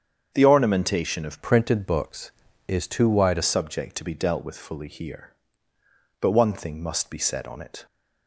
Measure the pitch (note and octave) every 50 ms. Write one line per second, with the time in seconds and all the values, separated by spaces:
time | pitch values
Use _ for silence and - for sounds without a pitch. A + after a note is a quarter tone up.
0 | _ _ _ _ _ _ _ C#3 C3+ C3+ C#3+ C#3+ C3 A2 G2+ F#2+ F#2 - G2+ F2
1 | E2 - - F2 D#2 D2+ - _ - - B2+ A#2 A2+ - A#2+ G#2+ G2 - E2+ D2
2 | - - - - - - _ _ _ _ _ _ _ - F#2 F2+ - - - -
3 | A#2+ A2+ G#2+ G2+ G2 F#2 F2+ E2+ - - - G2 E2 D2+ - D#2 C#2 - _ -
4 | D#2 F2 D#2+ D2 - F2 E2+ C2+ C#2 D#2 D2+ - - - E2 C#2+ D2+ D#2 - -
5 | E2+ D2 - - - - _ _ _ _ _ _ _ _ _ _ _ _ _ _
6 | _ _ _ _ - G2+ G#2 A#2 A#2 G#2+ F#2+ - - D#2+ D2+ D#2 E2 E2 D#2 -
7 | - _ - D2+ - - - C2 B1 A#1+ A#1+ D2 D#2+ - - - - _ _ _
8 | _ _ _ _ _